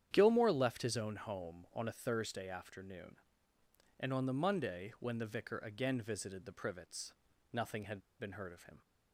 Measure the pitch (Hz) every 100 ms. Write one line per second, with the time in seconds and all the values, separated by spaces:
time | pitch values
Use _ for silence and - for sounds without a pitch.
0 | _ - 208 233 233 147 127 - 123 117
1 | 107 104 - 98 85 85 90 117 113 -
2 | - 113 104 98 95 90 - - 95 90
3 | 87 - _ _ _ _ _ _ _ -
4 | 131 131 131 131 180 202 113 87 101 -
5 | 120 117 110 113 - 113 113 104 131 127
6 | 107 101 101 95 85 - 110 87 85 -
7 | - - _ _ _ 120 107 110 98 104
8 | _ _ 104 95 92 85 - 73 _ _
9 | _